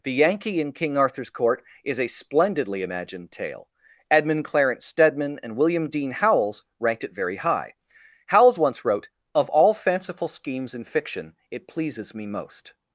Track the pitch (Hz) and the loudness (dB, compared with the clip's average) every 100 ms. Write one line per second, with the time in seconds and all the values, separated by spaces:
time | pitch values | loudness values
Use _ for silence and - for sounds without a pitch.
0 | 135 127 156 208 220 175 147 - 160 139 | -4 2 2 2 -4 -2 -4 -4 -2 2
1 | 135 - 123 - 117 123 _ - - 123 | 2 0 -12 0 2 2 _ -10 -6 -2
2 | 120 - - 143 190 156 98 98 92 90 | -2 -4 0 2 2 0 -4 -4 -4 -6
3 | 87 90 87 - 85 55 - _ _ _ | -8 -12 -16 -10 -10 -10 -18 _ _ _
4 | _ 156 151 156 147 147 135 117 - - | _ 2 4 -4 0 0 0 -2 -6 4
5 | 156 143 143 143 113 110 160 170 156 151 | 4 4 -6 -6 -10 0 0 0 -2 -4
6 | 139 120 208 165 104 - _ _ 113 113 | -6 0 2 4 2 -4 _ _ -2 -2
7 | - - 90 98 170 117 60 _ _ _ | -8 -6 -6 -4 -2 -2 -6 _ _ _
8 | - _ - 202 247 196 147 - 120 104 | -20 _ 2 6 6 6 0 2 0 0
9 | - _ _ 156 139 151 185 208 - 180 | -2 _ _ 0 2 4 4 4 -2 -2
10 | 185 - 165 - - 131 131 123 113 156 | -6 -8 -8 -8 -8 -8 -8 -10 -4 -4
11 | 147 95 80 _ _ 120 - - 160 - | -4 -10 -12 _ _ -14 -10 -8 -6 -8
12 | 98 110 104 101 73 - - _ _ | -12 -10 -8 -8 -8 -14 -16 _ _